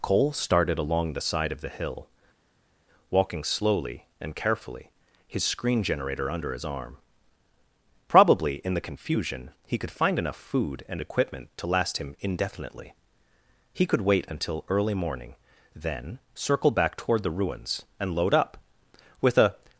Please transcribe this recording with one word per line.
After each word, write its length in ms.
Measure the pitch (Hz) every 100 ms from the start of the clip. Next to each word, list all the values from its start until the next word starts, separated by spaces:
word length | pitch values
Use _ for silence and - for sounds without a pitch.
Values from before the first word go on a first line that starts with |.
Cole 320 | - 98 143
started 440 | 151 - 90 82 80
along 360 | 76 82 82
the 80 | 71
side 300 | - 80 78
of 100 | 76
the 80 | 71
hill, 400 | - 80 - - _ _ _ _ _ _ _ _ _ _
walking 320 | 92 95 82
slowly 600 | 73 - 104 98 65 60 _ _
and 160 | 80
carefully, 560 | - 107 110 - 62 - _ _ _ _
his 160 | 104
screen 400 | - - 120 123
generator 480 | 90 73 69 69 67
under 220 | 82 73
his 120 | 65
arm. 320 | 78 69 60 67 _ _ _ _ _ _ _ _ _ _ _
Probably 480 | 175 196 101 78 69
in 100 | 92
the 80 | 90
confusion 680 | - 71 - 78 - 65 64 _ -
he 120 | 117
could 120 | 101
find 280 | - 170 160
enough 180 | 80 -
food 480 | - 139 85 65 -
and 120 | 87
equipment 500 | - - - 67 - -
to 80 | 87
last 320 | 90 90 -
him 180 | 73 -
indefinitely. 760 | 101 90 95 - 67 57 - _ _ _ _ _ _ _ _
He 140 | - 180
could 160 | 139
wait 240 | 98 98 -
until 360 | 78 - 80 -
early 260 | 98 107
morning, 400 | 98 85 65 60 62 _ _ _
then 460 | - 80 67 67 123 _
circle 360 | - - 143 151
back 260 | 98 82 -
toward 260 | - 113
the 80 | 92
ruins 540 | 82 92 60 55 - - _
and 140 | 98
load 180 | 85 92
up. 260 | 156 - - _ _ _ - - _
With 180 | 131 127
a 180 | 104 - -